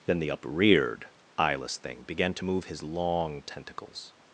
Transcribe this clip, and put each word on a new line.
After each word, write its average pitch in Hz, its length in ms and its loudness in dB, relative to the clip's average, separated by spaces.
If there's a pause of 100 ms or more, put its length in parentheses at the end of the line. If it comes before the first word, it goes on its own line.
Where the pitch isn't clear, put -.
Then 87 120 2
the 78 100 0
upreared 71 760 4 (300)
eyeless 71 400 0
thing 62 260 -12
began 90 320 -2
to 92 100 -8
move 92 220 -2
his 80 160 -10
long 87 600 -2
tentacles. - 720 -14 (200)